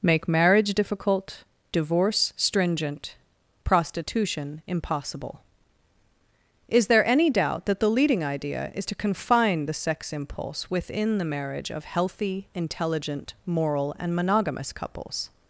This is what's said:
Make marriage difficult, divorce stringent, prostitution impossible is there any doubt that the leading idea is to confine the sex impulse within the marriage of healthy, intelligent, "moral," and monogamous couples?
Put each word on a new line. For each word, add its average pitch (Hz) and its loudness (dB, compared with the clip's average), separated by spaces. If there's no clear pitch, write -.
Make 165 4
marriage 185 6
difficult, 196 -2
divorce 170 2
stringent, 165 -2
prostitution 160 0
impossible 147 -4
is 226 4
there - 6
any 294 4
doubt 151 0
that 196 0
the 214 4
leading 233 4
idea 143 -4
is 190 -4
to - -6
confine 202 2
the 156 -4
sex - -4
impulse - -8
within 214 -2
the 180 0
marriage 139 -4
of 156 -8
healthy, 190 -2
intelligent, 160 -4
"moral," 151 0
and 170 -2
monogamous 180 0
couples? - -10